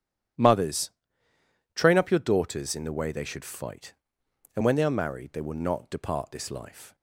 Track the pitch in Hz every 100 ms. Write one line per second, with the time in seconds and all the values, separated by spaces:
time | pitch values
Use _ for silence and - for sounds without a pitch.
0 | _ _ _ - 120 104 82 71 - _
1 | _ _ _ _ _ _ _ - 160 180
2 | 180 175 - 98 82 - 69 78 80 76
3 | 78 73 73 - - - 65 50 - _
4 | _ _ _ _ _ - 113 139 151 120
5 | 78 64 65 - 76 78 85 87 - -
6 | - 78 - 73 - 65 57 - - _